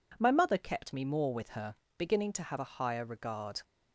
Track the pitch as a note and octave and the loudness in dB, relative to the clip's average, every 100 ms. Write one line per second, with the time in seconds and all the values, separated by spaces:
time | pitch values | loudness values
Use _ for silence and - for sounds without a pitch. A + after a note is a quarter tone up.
0 | _ - A#3 D4 F4+ F#3+ - - - C3+ | _ 2 4 6 6 2 0 -6 -4 -4
1 | C3+ D3+ C#3+ A#2 G#2+ A2+ G#2+ - _ _ | -2 0 0 -2 -4 -6 -8 -10 _ _
2 | E3+ G#3 G#3 G3+ E3 C3+ C3 - B2 A#2+ | 0 2 2 -6 -6 -6 -6 -2 -2 -2
3 | A#2 A2+ A#2 G#2+ G#2 G2+ - _ _ | -6 -6 -6 -6 -6 -10 -14 _ _